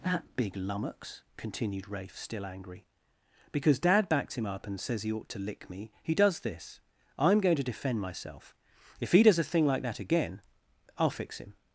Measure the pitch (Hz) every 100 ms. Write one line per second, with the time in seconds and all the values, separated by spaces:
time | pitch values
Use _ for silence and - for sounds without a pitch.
0 | 180 180 - - 104 98 95 101 123 -
1 | - - _ - 113 - 110 98 95 98
2 | 95 - - 110 98 95 95 90 _ _
3 | _ _ _ _ _ 147 151 135 175 202
4 | 196 147 92 - 104 98 - 98 - 113
5 | 110 110 - 104 101 - - 92 110 _
6 | - 160 202 170 110 85 - - _ _
7 | _ - 151 208 185 156 123 110 135 117
8 | 92 90 - 73 - _ _ _ - -
9 | 113 190 226 175 151 170 147 131 120 110
10 | 95 165 95 95 _ _ _ _ - -
11 | 160 - 104 - 104 - _